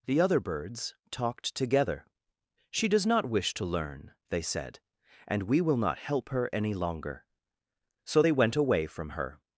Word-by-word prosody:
The 135 +4 +2
other 185 +2 +5
birds 120 +10 -6 0.2
talked 120 -1 -3
together. 135 +2 +1 0.6
"She 225 - +1
does 215 -1 +4
not 225 -1 +4
wish 105 -6 0
to - - -3
learn," 80 -5 -5 0.2
they - - -1
said, - - -4 0.5
"and 105 -1 -1
we 135 - +3
will 155 -6 +3
not 110 -4 0
help 140 -4 -3
her 125 -2 -1
any 105 0 -1
longer." 85 -5 -5 0.8
So 155 - +5
they 160 +1 +6
went 125 -5 +4
away 140 - +3
from 80 -1 -10
her. 70 -2 -6
120 Hz, 170 wpm, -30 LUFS, 90-145 Hz, 0.8 s, they